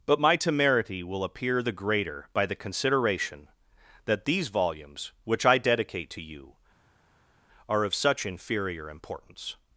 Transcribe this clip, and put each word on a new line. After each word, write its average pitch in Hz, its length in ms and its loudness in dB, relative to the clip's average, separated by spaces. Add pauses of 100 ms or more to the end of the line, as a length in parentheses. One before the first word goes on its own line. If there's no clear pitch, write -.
But 147 140 4
my 156 160 6
temerity 139 680 2
will 95 200 -4
appear 123 380 -2
the 117 100 0
greater 92 600 -2
by 101 140 2
the 95 100 -4
consideration, 104 920 -2 (580)
that 107 200 0
these 170 220 0
volumes, 80 640 -2 (120)
which 110 200 0
I 131 140 8
dedicate 113 540 0
to 87 100 -12
you, 73 320 -16 (1160)
are 107 160 2
of 101 120 -2
such 139 320 0
inferior 92 640 -4
importance. - 680 -14 (200)